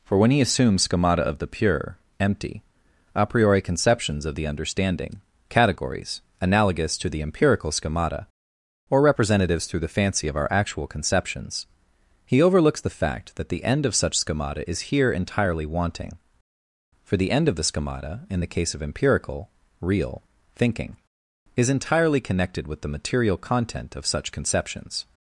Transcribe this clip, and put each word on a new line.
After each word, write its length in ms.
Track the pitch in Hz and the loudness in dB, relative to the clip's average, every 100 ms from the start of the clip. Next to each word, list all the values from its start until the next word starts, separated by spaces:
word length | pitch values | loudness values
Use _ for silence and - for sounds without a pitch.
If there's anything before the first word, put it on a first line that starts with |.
For 140 | _ 98 | _ 4
when 140 | 113 | 4
he 100 | 147 | 4
assumes 420 | 123 - 123 92 | 2 4 4 4
schemata 400 | - 90 87 85 | 2 2 2 2
of 140 | - 76 | 0 -4
the 100 | - | -8
pure 500 | - 107 76 - - _ _ | 0 0 0 -4 -14 _ _
(empty) 440 | 98 98 - 107 _ _ _ _ _ | -2 0 -6 -10 _ _ _ _ _
a 100 | - | -2
priori 360 | 104 120 107 98 | 0 4 6 6
conceptions 640 | - 85 - 117 - 73 | 2 0 2 2 0 -4
of 100 | 78 | -4
the 120 | 71 76 | -4 -4
understanding 760 | 73 76 - 95 78 - - _ _ _ | -4 -4 -2 0 -2 -6 -10 _ _ _
(categories) 720 | 117 113 82 67 - - - _ _ | 4 4 2 -6 -8 -10 -14 _ _
analogous 560 | 92 104 104 82 80 - | 2 4 4 2 -2 -2
to 120 | 90 | -4
the 120 | 78 | -4
empirical 500 | 76 - 147 113 80 | -6 2 4 4 0
schemata 540 | - 82 82 82 73 - _ _ _ _ _ _ | -6 -4 -2 -2 -4 -10 _ _ _ _ _ _
(or 140 | 135 | 4
representatives 640 | 147 139 104 101 90 82 - | 4 4 2 4 4 0 -2
through 140 | 87 | -4
the 60 | 85 | -2
fancy 400 | - 98 - 78 | 0 0 0 -4
of 80 | |
our 160 | 71 71 | -2 0
actual 360 | 98 104 - 71 | 0 -2 -6 -8
conceptions), 800 | - - 92 - 67 - - - _ _ _ _ _ | -6 0 0 0 -10 -10 -12 -14 _ _ _ _ _
he 160 | _ 131 | _ 4
overlooks 400 | 175 185 151 - | 6 6 4 2
the 80 | - | -8
fact 460 | - 78 62 - | -2 -4 -4 -10
that 140 | - 80 | -10 -6
the 140 | 90 | -4
end 220 | - 143 | 0 0
of 100 | 139 | 0
such 220 | - 82 - | 0 0 -2
schemata 500 | - 78 71 73 80 | -2 -4 -4 -6 -6
is 220 | 82 - | -8 -2
here 220 | 143 127 | 0 2
entirely 540 | 80 90 - 98 80 | 0 -2 -2 0 -2
wanting, 520 | 76 82 85 - 90 90 _ _ _ _ _ _ _ _ | -4 -4 -4 -6 -14 -14 _ _ _ _ _ _ _ _
For 140 | _ 98 | _ 0
the 140 | 92 | 2
end 160 | 131 160 | 2 2
of 80 | |
the 80 | 80 | 0
schemata 640 | - - 71 67 69 101 170 | -4 -4 -6 -6 -10 -12 -6
in 100 | 92 | -4
the 60 | 82 | -2
case 280 | - 85 | -2 -4
of 80 | 76 | -4
empirical 680 | 76 - 135 98 - 69 - _ _ _ | -8 0 2 2 -2 -10 -12 _ _ _
(real) 400 | 85 101 69 - _ _ _ | 0 0 0 -6 _ _ _
thinking 420 | - 120 - - - _ _ _ _ _ | -2 -2 0 -8 -12 _ _ _ _ _
is 140 | - 123 | 0 2
entirely 520 | 135 - 160 165 143 | 0 2 2 4 2
connected 460 | - 90 90 - 69 | 0 0 0 -4 -8
with 140 | 76 | -8
the 80 | 78 | -6
material 480 | 73 - 127 113 87 | -8 -2 0 2 0
content 580 | - 123 117 64 62 | 0 -2 -2 -6 -10
of 120 | - - | -8 -4
such 260 | 78 - | -4 -6
conceptions. 720 | - 69 92 - - - - - _ | -8 -2 -2 -2 -12 -10 -12 -12 _